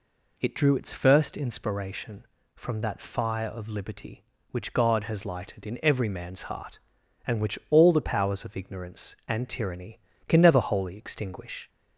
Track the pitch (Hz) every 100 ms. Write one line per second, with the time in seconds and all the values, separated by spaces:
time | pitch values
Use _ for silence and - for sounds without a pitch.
0 | _ _ _ _ 123 - 139 139 - -
1 | 135 147 151 - 135 - 113 101 95 -
2 | - 101 - _ _ _ - 110 107 -
3 | - - 113 113 110 113 107 107 98 104
4 | - 110 _ _ _ 120 - - 117 110
5 | 104 107 101 90 95 - 104 123 151 127
6 | 113 92 87 92 - - - - _ _
7 | _ _ - 113 107 - _ 151 175 156
8 | - 113 98 98 101 101 92 95 90 90
9 | - - - 110 123 - 101 90 92 -
10 | _ _ - 165 170 139 - 101 92 101
11 | - - 98 92 - - - _ _